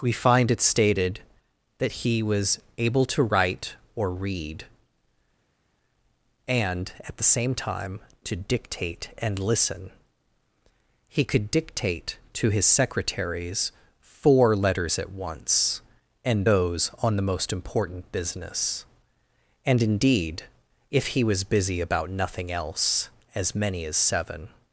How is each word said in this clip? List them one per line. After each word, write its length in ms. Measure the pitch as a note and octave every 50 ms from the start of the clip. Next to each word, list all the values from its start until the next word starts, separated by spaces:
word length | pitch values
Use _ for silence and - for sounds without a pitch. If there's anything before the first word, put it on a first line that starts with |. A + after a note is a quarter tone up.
We 100 | - B2
find 380 | A2+ - - B2+ B2 B2+ B2 A2+
it 100 | A#2+ -
stated 600 | - - - B2 A2 G#2 G2+ F#2+ F#2 F#2 G2+ - - _ _ _ _ _ _ _ _ _ _
that 140 | _ C3 B2
he 320 | - - - B2 A#2 A2+ A2
was 360 | G#2+ G#2 G2+ G2+ G2 - - _ _ _ -
able 260 | A#2 A#2 A#2+ C3+ C3
to 160 | - - -
write 540 | C3 G#2+ G#2+ F#2+ F#2 F#2 - - - - - - _ _ _
or 160 | A#2 G#2+ F#2
read, 540 | F2+ F2+ F#2+ G2 F#2+ F2 D#2 D2+ D#2+ - - - - _ _ _ _ _ _ _ _ _ _ _ _ _ _ _ _ _ _ _ _ _ _ _ _ _ _ _ _ _ _ _ _ _ _
and, 460 | - B2+ B2 G#2+ F#2 F2+ F2+ F#2 - - - - -
at 100 | - -
the 60 | -
same 320 | - - B2 A#2 B2+ C3
time, 420 | - - A2+ - F#2+ F#2+ F#2+ F#2+ - - - - _ _
to 120 | - A2
dictate 760 | F2 F#2+ - B2 A#2+ - - - - G2 E2+ E2 - - - - -
and 220 | A#2 A2 G2+ F#2+
listen. 500 | F#2+ G#2 A#2 - - - - F2+ F#2+ - - - _ _ _ _ _ _ _ _ _ _ _ _ _ _ _ _ _ _ _ _ _ _
He 160 | - - C3
could 260 | - - B2 G#2 G#2
dictate 680 | - D#3+ - - - - - G2 F2 D#2 - - - - - - -
to 160 | - - A2+
his 140 | G#2 G#2 F#2
secretaries 1080 | - - - C3 - - - F#2 - - - F2+ F2 E2+ E2+ F2 F2 F2+ - - - _ _ _ _ _ _
four 560 | _ _ - - - D3+ C3+ C3 B2 A2 G#2+
letters 460 | G2 G2 F#2+ F2+ F#2+ F2 D#2+ - -
at 100 | F2 F2
once, 680 | F#2+ G2 F#2 E2 D#2+ C#2 - - - - - - - - - - _ _ _ _ _ _ -
and 220 | B2+ A#2 G#2 F#2+
those 480 | A2+ G#2+ F#2+ F2+ F2 F2 E2 - - - -
on 140 | - A#2 G#2+
the 60 | G2
most 320 | G2 G2 F#2 F2 - - G#2
important 580 | F2+ - - - A#2 G2+ E2+ F2+ F2+ - _
business; 720 | - F#2+ E2+ - - F#2 E2+ E2 - - - - - - - _ _ _ _ _ _ _ _ _ _ _ _ _ _ _ _
and, 160 | C#3+ B2+ A#2+
indeed, 640 | A#2 G#2+ G#2+ G2+ - C3+ C3 G2+ E2 D#2+ E2+ F#2 - - _ _ _ _ _ _ _ _
if 160 | - C3+ -
he 160 | - - C#3 A#2+
was 220 | A2 G2+ F#2+ G2
busy 340 | - G#2+ G#2 F#2+ F#2 F#2 F2
about 300 | E2+ - F#2 E2 D#2+ F2
nothing 420 | F#2+ F#2+ F#2 - - - F2+ F2
else, 560 | F2 F2 D#2 D2+ - - - - - - - - _ _ _ _ -
as 220 | G#2+ F#2 - -
many 300 | G#2 G#2 G#2 F#2 F2 D#2+
as 100 | D#2 D2+
seven. 540 | - - - G2 F2 F2+ - E2 D#2+ D#2+ - - _ _ _